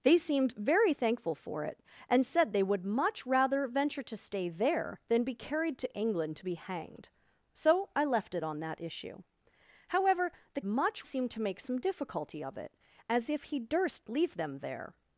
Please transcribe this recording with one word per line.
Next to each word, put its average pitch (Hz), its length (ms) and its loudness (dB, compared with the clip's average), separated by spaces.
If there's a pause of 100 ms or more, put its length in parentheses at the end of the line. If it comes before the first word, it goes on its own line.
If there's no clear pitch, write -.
They 320 140 8
seemed 277 360 2
very 320 400 4
thankful 226 420 0
for - 280 -6
it, - 160 -6 (300)
and 254 160 6
said 302 280 2
they 202 100 4
would 190 220 0
much 269 400 -2
rather 262 420 2
venture 277 360 0
to - 140 -8
stay 185 320 -4
there 190 500 0 (100)
than 233 140 4
be 233 120 -2
carried 311 440 -2
to - 140 -4
England 175 440 -2
to - 80 -16
be 180 100 -2
hanged. - 540 -10 (440)
So 349 420 4
I 285 100 4
left 247 280 0
it 170 100 0
on 156 160 -4
that 160 220 -6
issue. - 400 -10 (680)
However, 359 420 2 (220)
the - 120 -2
much 262 400 0
seemed 254 300 -4
to 220 100 -6
make 196 200 -2
some 254 180 -4
difficulty 165 640 -4
of 135 140 -8
it, - 160 -10 (360)
as 233 200 0
if 302 160 -2
he 294 140 -4
durst 302 520 -2
leave 294 260 0
them 151 240 -4
there. 131 360 -8 (220)